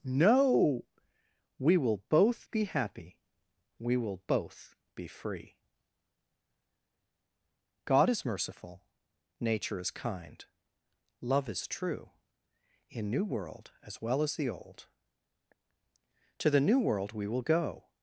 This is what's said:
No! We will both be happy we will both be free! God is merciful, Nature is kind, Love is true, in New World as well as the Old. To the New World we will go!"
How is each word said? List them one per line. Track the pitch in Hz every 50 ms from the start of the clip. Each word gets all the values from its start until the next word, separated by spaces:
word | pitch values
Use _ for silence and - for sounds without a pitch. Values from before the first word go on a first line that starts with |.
| -
No! | 131 127 135 160 202 247 262 277 262 247 247 196 151 135 120 - _ _ _ _ _ _ _ _ _ _ _ _ _ _ _
We | 131 151 185
will | 170 135 117 107 95 _ _
both | 156 156 196 233 233 - - _
be | - 214 214
happy | 185 - 147 117 101 _ - 85 87 - _ _ _ _ _ _ _ _ _ _ _ _ _
we | 117 120 123
will | 123 117 104 98 92 _
both | - 131 113 85 - - - - - _ _ _ _ _
be | - 87
free! | 82 - - - 107 98 87 - - _ _ _ _ _ _ _ _ _ _ _ _ _ _ _ _ _ _ _ _ _ _ _ _ _ _ _ _ _ _ _ _ _ _ _ _ _ _ _ _ _ _ _ _ _ _ _
God | - 131 135 160 208
is | 240 - -
merciful, | 123 104 92 - - - - - 90 90 87 _ _ _ _ _ _ _ _ _ _ _ _
Nature | 120 113 113 107 - - 107 92
is | 92 -
kind, | _ - - 123 98 90 85 85 - - - _ _ _ _ _ _ _ _ _ _ _ _ _ _ _
Love | - 120 135 143 135
is | 123 95 - -
true, | - - - 180 180 147 - - - _ _ _ _ _ _ _ _ _ _ _ _ _ _ _ _
in | - 123 107 101
New | 110 151 214
World | 202 143 104 90 78 80 - 110 - _ _
as | - 110 - -
well | 117 113 127 143
as | 156 147 -
the | - 147 123
Old. | 92 - - 92 90 - - _ _ _ _ _ _ _ _ _ _ _ _ _ _ _ _ _ _ _ _ _ _ _ _ _ _ _ _ _ _ _
To | - 160
the | 139 139
New | 139 170 240 277
World | 220 143 110 98 98 101 107
we | 107 101
will | 101 113 127
go!" | 120 - 160 170 165 107 82 - _ _ _ _